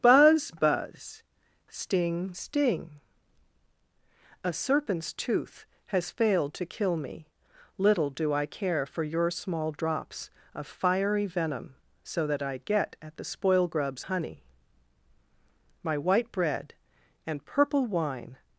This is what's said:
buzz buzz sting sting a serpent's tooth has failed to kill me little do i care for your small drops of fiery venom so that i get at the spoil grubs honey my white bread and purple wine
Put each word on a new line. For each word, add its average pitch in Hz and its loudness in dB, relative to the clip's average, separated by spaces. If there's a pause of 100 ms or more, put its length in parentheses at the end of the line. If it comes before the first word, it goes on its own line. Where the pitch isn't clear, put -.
buzz 294 6
buzz - -2 (480)
sting 175 -4
sting 160 -2 (1400)
a 175 0
serpent's 262 0
tooth - -4 (220)
has 180 -2
failed 185 2
to - -6
kill 190 -2
me 156 -6 (500)
little 190 4
do 147 0
i 147 0
care 165 -2
for - -4
your 165 0
small 160 -4
drops - -4 (240)
of 147 -8
fiery 196 0
venom 160 -4 (300)
so 156 -2
that 143 -2
i 135 -4
get 202 -2
at 156 -14
the 165 -8
spoil 185 2
grubs 139 -4
honey 175 -6 (1400)
my 156 -2
white 185 2
bread 156 -2 (520)
and 151 -6
purple 285 2
wine 147 -2 (220)